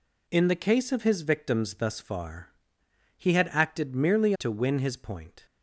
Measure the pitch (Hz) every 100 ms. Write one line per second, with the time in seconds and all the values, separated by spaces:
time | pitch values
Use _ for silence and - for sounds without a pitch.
0 | _ _ _ 170 180 180 196 240 254 247
1 | 220 190 151 151 - 113 107 95 110 -
2 | - 95 82 82 85 _ _ _ _ _
3 | _ _ 180 180 175 147 160 - 143 127
4 | 156 214 214 196 120 107 127 139 135 123
5 | - 90 80 - _ _